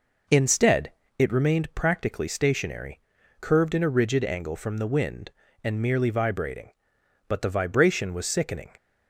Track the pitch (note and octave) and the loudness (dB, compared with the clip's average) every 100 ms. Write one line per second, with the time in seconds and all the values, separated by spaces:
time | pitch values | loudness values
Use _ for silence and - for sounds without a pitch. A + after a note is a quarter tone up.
0 | _ _ _ C#3+ C3+ - A#3 D#2 D2+ _ | _ _ _ 4 4 4 4 4 -2 _
1 | _ - C3 B2 D3 D#3+ D#3 - D#3+ F3 | _ 0 2 2 2 0 -2 -2 -2 0
2 | - - D#2+ - C#3 C3+ E2+ A#1+ C2 - | -4 -4 -8 0 0 0 -4 -8 -12 -14
3 | _ _ _ _ - D#3 E3 E3 E3 B2 | _ _ _ _ 2 2 4 0 2 2
4 | A2+ C3 A#2 F2 D#2+ D#2 A2 G#2+ A2 C#3+ | 2 0 -2 -4 -6 -6 -6 -4 -2 0
5 | E2+ A#1+ - _ _ _ A2+ G#2+ A#2+ C3 | -2 -6 -16 _ _ _ -6 -2 0 2
6 | B2+ A2 A2+ F#2+ D2 B1+ - _ _ _ | 2 0 -2 -2 -6 -8 -16 _ _ _
7 | _ _ _ G#2 G2+ F#2+ F2+ A2+ F3 - | _ _ _ -4 -2 -2 0 4 4 4
8 | F#2+ F2 - - D#3 D#2 - _ _ _ | -6 -6 -4 -4 -4 -8 -12 _ _ _